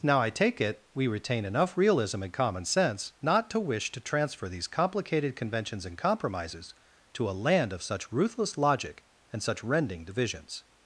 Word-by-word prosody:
Now 140 -2 +6
I 115 - +3
take 210 - +2
it 105 0 -2
we 135 -1 +1
retain 110 0 -2
enough 180 - +1
realism 115 - +4
and 95 -2 -9
common 90 -1 -1
sense 155 - +2
not 215 +9 +3
to 225 - +1
wish 110 - -1
to - - -8
transfer 150 -7 -2
these 90 -1 -5
complicated 160 - 0
conventions 110 -5 -4
and 85 -2 -11
compromises 90 - -2 0.4
to - - -1
a - - -3
land 110 - +3
of 90 -1 -8
such 100 -2 -5
ruthless 210 +1 0
logic 145 -2 +1 0.3
and - - -5
such - - -2
rending 120 - 0
divisions. 95 +1 -4
120 Hz, 175 wpm, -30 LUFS, -, 0.4 s, Now